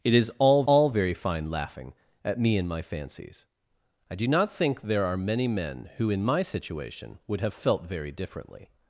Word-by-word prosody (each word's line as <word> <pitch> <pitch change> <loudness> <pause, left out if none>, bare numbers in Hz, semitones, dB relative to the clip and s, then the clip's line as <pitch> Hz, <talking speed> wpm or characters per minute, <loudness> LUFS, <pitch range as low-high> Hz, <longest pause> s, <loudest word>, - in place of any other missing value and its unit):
It 120 - +3
is 115 -1 +5
all 135 +1 +7
all 145 +1 +7
very 100 -8 +1
fine 80 -4 -4
laughing 70 -4 -7 0.3
at - - -3
me 115 -3 +3
and 90 -2 -2
my 85 -1 -5
fancies. 75 -3 -11 0.6
I 90 - -8
do 110 +5 -2
not 185 +10 +3
think 165 -9 -1
there 105 -2 0
are 90 0 -1
many 110 +7 -1
men 85 - -4
who 110 -1 0
in 100 -1 -1
my 130 +10 +2
situation 85 - -8
would - - -3
have - - -2
felt - - 0
very 80 -5 -7
differently. - - -12
100 Hz, 195 wpm, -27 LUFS, 85-125 Hz, 0.6 s, all